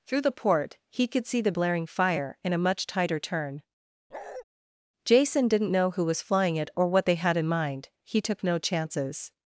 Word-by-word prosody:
Through 270 +2 -1
the 285 -1 +2
port 185 - 0
he 250 -1 0
could 250 -1 -2
see 245 -2 +1
the 210 -2 +1
blaring 175 -1 0
fire 165 -7 -1
in 180 -1 -1
a - - 0
much 185 +2 0
tighter 175 -4 -1
turn. 150 -3 -5 1.4
Jason 260 +1 +5
didn't 215 -3 +2
know 185 0 +2
who 180 -1 -2
was 165 0 -1
flying 190 -4 +1
it 150 -1 -4
or 180 0 +3
what 190 +1 +2
they 180 - +4
had 170 0 +1
in 160 -1 0
mind 150 -5 -3
he 220 - -1
took 210 -1 -4
no 175 -2 +1
chances. 160 -5 -3
180 Hz, 195 wpm, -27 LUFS, 165-210 Hz, 1.4 s, Jason